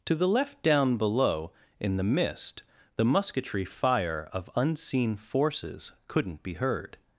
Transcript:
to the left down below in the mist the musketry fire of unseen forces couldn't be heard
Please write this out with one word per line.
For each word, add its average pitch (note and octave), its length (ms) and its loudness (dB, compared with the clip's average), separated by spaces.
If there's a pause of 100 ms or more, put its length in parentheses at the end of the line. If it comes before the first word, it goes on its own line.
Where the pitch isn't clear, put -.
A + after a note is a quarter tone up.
to D#3+ 100 2
the E3+ 120 2
left B3 360 0
down C#3 340 4
below G#2 540 2 (280)
in F#2+ 180 0
the F#2+ 60 0
mist A2+ 600 -2 (320)
the A2 100 2
musketry B2 600 0
fire F2 640 0
of F#2 240 -6
unseen B2+ 600 0
forces - 760 -4 (160)
couldn't F#2 360 -4
be F2+ 100 -8
heard G#2+ 440 -4 (200)